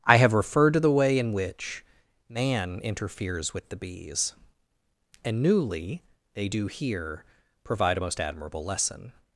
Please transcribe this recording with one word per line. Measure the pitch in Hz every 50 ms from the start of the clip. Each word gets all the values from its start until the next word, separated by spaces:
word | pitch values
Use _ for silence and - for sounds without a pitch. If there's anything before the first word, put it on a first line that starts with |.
| _
I | 113 120
have | 120 127 117 110
referred | 107 98 - - 151 147 156 156
to | 160
the | 156 143
way | 143 139 139 135 135 131
in | 120 113 104
which | 98 95 92 - - - - - - _ _ _ _ _ _ _ _ _
man | _ 117 117 131 135 131 110 92 90 90 101
interferes | - 110 101 - 107 98 - - 104 90 90 82 80 - -
with | 90 _ _
the | -
bees; | 92 95 92 90 90 85 78 76 - - - - _ - _ _ _ _ _ _ _ _ _ _ _ _ _ - _ -
and | 120 110 113 131
newly | 175 214 202 151 107 87 80 80 92 143 180 _ _ _ _ _ _ _
they | 104 101
do | 98 107 107 104
here | 98 - - 151 131 107 87 82 78 76 - - _ _ _ _ _ _ _ _
provide | - 120 101 101 90 90
a | 92
most | 90 87 - -
admirable | 80 76 76 78 76 76 - 80 78
lesson. | 92 95 87 - - - 50 - 123 - _ _ _ _